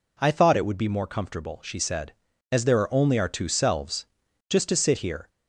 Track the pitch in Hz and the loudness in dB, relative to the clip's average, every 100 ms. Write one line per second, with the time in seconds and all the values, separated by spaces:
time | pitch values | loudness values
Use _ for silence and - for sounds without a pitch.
0 | _ _ 143 151 170 113 98 98 107 101 | _ _ 0 4 4 6 0 -2 -2 -2
1 | 98 - 92 85 78 80 - 95 - 85 | -4 -6 -6 -8 -10 -12 -12 -8 -6 -6
2 | 80 _ _ _ _ 127 123 117 101 131 | -8 _ _ _ _ 0 4 2 4 2
3 | 143 120 90 - 87 - 131 80 71 - | 2 2 0 -4 -4 0 0 0 -4 -10
4 | - _ _ _ _ 190 - 170 - 131 | -10 _ _ _ _ -2 0 0 0 0
5 | 95 76 - _ | -2 -8 -12 _